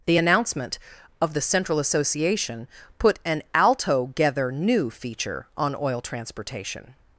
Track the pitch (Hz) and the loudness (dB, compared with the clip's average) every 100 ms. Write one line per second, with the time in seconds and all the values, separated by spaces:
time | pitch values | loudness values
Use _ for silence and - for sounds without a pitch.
0 | - 170 170 190 233 - 123 - - - | 4 4 4 2 2 -4 -6 -8 -14 -20
1 | - _ 165 151 - 190 185 156 139 165 | -20 _ -2 0 0 0 2 0 2 0
2 | 143 147 165 208 - 117 117 - - _ | 0 0 0 0 -4 -8 -14 -18 -20 _
3 | 220 - 165 156 - 160 196 262 - 135 | 2 2 -4 -4 0 4 4 4 2 2
4 | 127 131 151 135 127 135 196 240 123 - | 0 2 2 2 -2 0 0 2 0 -4
5 | 123 113 104 71 - - 147 139 139 123 | -10 -6 -6 -6 -8 -4 -4 -2 -2 -4
6 | - 123 117 - 104 117 - - - 131 | -6 -8 -8 -10 -10 -10 -10 -12 -14 -20
7 | _ | _